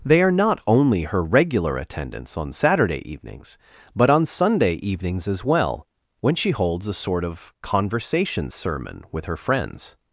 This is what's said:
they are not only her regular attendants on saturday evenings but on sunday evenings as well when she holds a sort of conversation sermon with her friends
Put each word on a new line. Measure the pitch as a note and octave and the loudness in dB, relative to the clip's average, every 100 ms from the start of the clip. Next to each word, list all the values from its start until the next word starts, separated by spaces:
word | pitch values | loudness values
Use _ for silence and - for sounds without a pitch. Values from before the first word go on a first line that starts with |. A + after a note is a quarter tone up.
they | C3+ E3 | 4 4
are | F#3 | 6
not | F3+ A3 F#3+ | 4 2 0
only | - A#2 C#3+ G2 | 4 4 6 2
her | D#2 G2 | 0 -2
regular | D#2+ A#2 F3 A#2+ E2 C2 | 2 2 4 0 0 -4
attendants | C#2 - C2 A1+ - | -6 -8 -8 -10 -10
on | - D2 | -8 -4
saturday | - D3 F#3 G#2 C#2+ - | 0 2 2 0 -2 -8
evenings | D2 - - - - _ - - | -14 -14 -16 -20 -20 _ -20 -10
but | G#2 B2+ | 2 4
on | D3+ | 4
sunday | D#3+ - F#3 G#3+ G2+ | 2 0 2 4 2
evenings | E2 G2+ F2+ F2+ F#2 G2+ | 2 -4 -2 -2 -2 -2
as | F#2+ | -2
well | A2 D#3+ E2 A#1 - _ _ _ | 0 0 0 -4 -12 _ _ _
when | A#2+ | -2
she | E3 G#3+ | 0 0
holds | C3 F2 F2 G2+ | 0 0 0 -4
a | |
sort | G2 - F2+ | -6 -2 -2
of | E2+ E2+ - _ | -4 -8 -18 _
conversation | - G2 G2+ A#2 - E3 G3 - C2+ | -2 0 0 -4 -2 -2 0 -4 -6
sermon | - F2+ C#2+ G1+ G1+ - | -6 -6 -6 -8 -14 -10
with | D#2 | -8
her | D#2+ E2 | -6 -6
friends | - C3+ A#1+ - - _ _ | -2 -2 -2 -8 -12 _ _